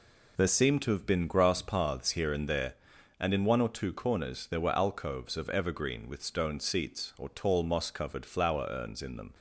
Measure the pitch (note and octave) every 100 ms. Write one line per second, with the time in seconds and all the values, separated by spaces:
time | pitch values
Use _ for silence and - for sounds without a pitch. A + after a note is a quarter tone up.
0 | - - - - F#2+ - C3+ C#3+ - G2+
1 | - F#2 E2 F#2+ F2+ F2+ - G2 D#2 C2
2 | - F2 D#2 D2 D2 C#2+ B1+ - - -
3 | - _ F#2+ G2 G2+ A#2+ A#2 - G2 -
4 | B2 G#2+ C2+ B1+ - E2 E2 - G2 -
5 | D#2 C2 B1+ D#2+ - G2 F2 D2+ C#2+ A#1
6 | A#1 C#2+ - - D#2+ D2 - F#2+ D2 -
7 | - - C2+ - G2+ F2+ E2 E2 - -
8 | D2 C#2 - - E2+ D2+ - C2 A1 A1
9 | C2 A1+ G1+ -